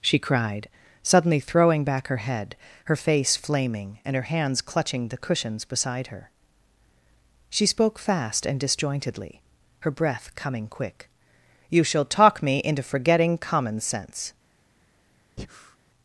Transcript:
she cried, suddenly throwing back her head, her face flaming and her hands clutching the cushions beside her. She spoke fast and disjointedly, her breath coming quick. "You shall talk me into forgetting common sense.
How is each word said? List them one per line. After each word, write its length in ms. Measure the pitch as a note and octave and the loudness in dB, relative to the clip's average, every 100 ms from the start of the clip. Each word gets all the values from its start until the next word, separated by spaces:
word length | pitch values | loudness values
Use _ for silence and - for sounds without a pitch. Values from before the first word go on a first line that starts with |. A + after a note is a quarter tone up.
she 180 | - D3 | 2 0
cried, 480 | - C3 A2+ G#2 - _ _ _ | 2 0 0 -6 -12 _ _ _
suddenly 380 | - F3+ E3+ D3+ | 4 4 6 0
throwing 440 | - E3+ E3+ D#3 | 2 4 6 4
back 240 | C#3+ C3 - | 0 -4 -4
her 100 | B2+ | -4
head, 380 | A2+ A#2 G2+ - - - | -4 -6 -6 -14 -20 -16
her 100 | - | -2
face 400 | D3+ - D3+ C3 | 0 2 2 2
flaming 640 | - - D3 B2+ G#2+ G2 G#2+ | -2 0 0 0 -4 -8 -10
and 120 | - | -4
her 80 | C3+ | -4
hands 380 | C3 E3 C#3+ C3 | -2 -2 0 -2
clutching 460 | - E3+ - C3 A#2 | -2 -4 -2 -4 -6
the 100 | B2+ | -8
cushions 460 | - F3 A2+ A2 | -4 -4 -2 -8
beside 420 | - - C3+ B2 B2+ | -6 -4 -4 -6 -8
her. 220 | G2+ G2+ _ _ _ _ _ _ _ _ _ _ _ _ | -12 -18 _ _ _ _ _ _ _ _ _ _ _ _
She 160 | - | 0
spoke 340 | G#3 - A3 A3 | 0 2 0 2
fast 460 | - F#3 A#2 - | -2 0 0 -4
and 140 | - C3+ | -2 -2
disjointedly, 840 | C#3 - D3 C#3 C3 - F2+ - _ _ _ _ | -2 -2 -2 -2 -4 -8 -14 -16 _ _ _ _
her 100 | D#3+ | -6
breath 400 | C3+ D#3+ A#2+ - | -2 -2 -2 -10
coming 320 | - C#3+ A#2+ G#2+ | -10 -6 -6 -8
quick. 420 | - A2 _ - _ _ _ _ _ _ | -6 -8 _ -20 _ _ _ _ _ _
"You 140 | E3+ | 2
shall 220 | D3+ D#3 | 4 0
talk 360 | C#3+ - G#3+ - | 0 6 6 6
me 180 | C#3+ C3+ | -2 0
into 240 | - C#3 | 0 -2
forgetting 540 | - C#3 C3 E3+ E3+ E3+ | -2 0 4 4 4 2
common 440 | - D#3 A#2+ A2 | 0 0 0 -4
sense. 520 | - A2 F#2 - - _ _ _ _ _ _ _ _ _ _ - - - - _ _ _ | -4 -6 -8 -12 -12 _ _ _ _ _ _ _ _ _ _ -16 -16 -18 -20 _ _ _